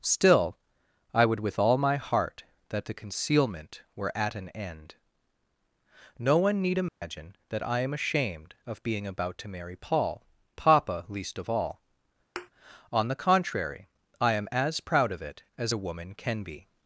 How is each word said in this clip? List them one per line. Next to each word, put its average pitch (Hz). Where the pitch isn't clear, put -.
Still, 120
I 117
would 110
with 104
all 113
my 139
heart 110
that 104
the 110
concealment 107
were 98
at 104
an 95
end. 80
No 135
one 196
need 185
imagine 90
that 110
I 120
am 135
ashamed 101
of 113
being 107
about 92
to -
marry 90
Paul, 117
papa 101
least 101
of 95
all. 92
On 113
the 131
contrary, 98
I 117
am 104
as 135
proud 135
of 82
it 73
as 117
a 117
woman 87
can 110
be. 78